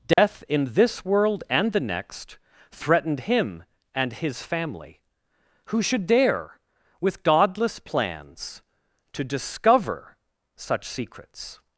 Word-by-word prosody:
Death 200 +5 +4
in 140 -5 -1
this 230 - +3
world 205 +1 +2
and 225 +4 +3
the 205 - +2
next 85 - -7 0.3
threatened 155 -1 +1
him 195 - -1 0.3
and 130 -2 -1
his 135 -4 -5
family 165 -2 -6 0.7
who 225 +1 0
should 210 -3 0
dare 255 +3 +3 0.4
with 195 -1 -1
godless 200 +7 +3
plans 75 -5 -5 0.5
to 145 - -4
discover 140 - +1 0.4
such - - -4
secrets. - - -10
170 Hz, 110 wpm, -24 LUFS, 140-210 Hz, 0.7 s, Death